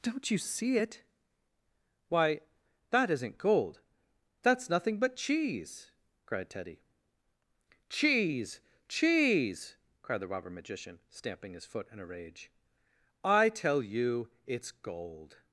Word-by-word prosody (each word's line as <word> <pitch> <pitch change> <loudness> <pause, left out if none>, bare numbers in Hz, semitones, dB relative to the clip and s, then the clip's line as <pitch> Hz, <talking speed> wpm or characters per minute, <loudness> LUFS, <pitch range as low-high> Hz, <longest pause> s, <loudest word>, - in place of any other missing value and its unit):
"Don't 255 +3 -3
you 210 - +4
see 235 +7 0
it?" 220 0 -1 1.0
"Why, 160 -3 +3 0.5
that 250 -2 +5
isn't 125 -7 -2
gold. 210 +2 +2 0.6
That's 250 +1 +4
nothing 180 +5 +1
but 255 +1 +1
cheese," 290 +3 -3 0.3
cried - - -6
Teddy. - - -12 1.1
"Cheese! 215 - +2 0.3
cheese!" 290 - +3 0.3
cried - - -4
the - - -7
robber 95 -2 -7
magician, 90 -1 -12
stamping 100 -3 -10
his 85 - -14
foot - - -9
in - - -17
a - - -11
rage; 85 -2 -14 0.7
"I 210 +3 +7
tell 145 -11 0
you 120 +2 -2 0.2
it's 120 -2 -6
gold." 80 -3 -13
175 Hz, 120 wpm, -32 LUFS, -, 1.1 s, I